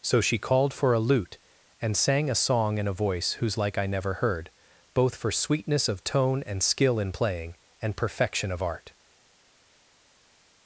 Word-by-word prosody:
So - - +3
she - - +2
called 135 +1 +2
for 130 -3 +2
a 115 - +3
lute 115 -5 0 0.4
and 110 -2 -1
sang 140 +7 +3
a 130 - -1
song 110 -5 +3
in 105 -1 -2
a 100 - -2
voice 95 -2 -1
whose 110 -5 -2
like 100 -2 -2
I 100 - 0
never 95 -1 -3
heard, 90 -6 -2 0.4
both 125 -1 +2
for 110 - -3
sweetness 145 +1 +1
of 100 -4 -4
tone 130 0 +1
and 100 -2 -6
skill 125 +3 +4
in 95 -3 -3
playing, 90 -5 -4 0.3
and 110 -3 -3
perfection 105 - -1
of 90 0 -6
art. 85 -4 -6
110 Hz, 175 wpm, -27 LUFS, 95-130 Hz, 0.4 s, skill